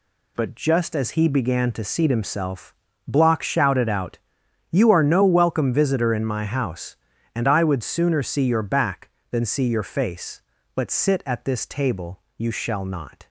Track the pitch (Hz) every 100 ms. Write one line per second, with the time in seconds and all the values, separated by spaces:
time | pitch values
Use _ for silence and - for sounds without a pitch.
0 | _ _ _ - 113 - 151 165 170 156
1 | 127 - 160 139 120 123 123 117 104 -
2 | 160 120 104 101 92 95 - _ _ _
3 | - 135 160 - - 156 143 127 113 101
4 | 92 - _ _ _ _ _ 175 226 175
5 | 147 170 196 175 175 160 135 123 147 131
6 | 117 110 110 107 104 127 104 82 - _
7 | _ _ _ 117 120 156 160 135 - -
8 | 170 160 127 - 131 113 101 135 110 90
9 | - _ _ 120 117 - 123 113 104 -
10 | 110 85 - - _ _ _ - 123 -
11 | - 190 - 123 - 127 - - 135 98
12 | 87 87 _ _ 113 - - 101 95 90
13 | 76 - -